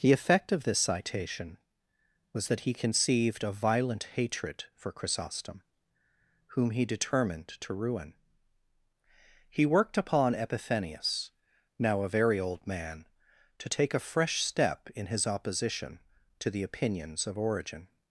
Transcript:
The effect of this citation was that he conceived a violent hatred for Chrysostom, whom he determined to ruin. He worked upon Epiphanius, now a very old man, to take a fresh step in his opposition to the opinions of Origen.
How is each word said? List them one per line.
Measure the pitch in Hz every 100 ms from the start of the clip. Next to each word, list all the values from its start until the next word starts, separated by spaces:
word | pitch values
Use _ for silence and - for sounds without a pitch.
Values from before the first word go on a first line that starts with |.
The | 131
effect | 135 - 180 -
of | 180
this | 117 98
citation | - 90 - 101 87 - 85 85 _ _ _ _ _ _ _
was | 117 -
that | 110
he | -
conceived | 120 117 110 - 123 117 -
a | 104
violent | 101 110 117 127 107 -
hatred | - 117 - 80 - -
for | _ 95
Chrysostom, | - - - 82 - - 95 _ _ _ _ _ _ _ _ _
whom | - 120
he | 113
determined | 120 110 - 131 110 80 - -
to | -
ruin. | 95 117 113 78 - _ _ _ _ _ _ _ _ _ - - - _
He | - 147
worked | 165 - -
upon | - - 127
Epiphanius, | 117 113 117 - 113 85 76 - - - _ _ _ _ -
now | 117 101
a | 98
very | 110 117 101
old | 92 87
man, | - 92 80 80 - _ _ _ _ _
to | -
take | - 147
a | 135
fresh | - - 165 -
step | - - 113 71 -
in | -
his | 95 107 113
opposition | 101 - 90 117 - 69 82 _ _ _ _
to | 120
the | 101
opinions | 95 - 127 95 78 78 -
of | 101
Origen. | 110 101 - 76 92 _ _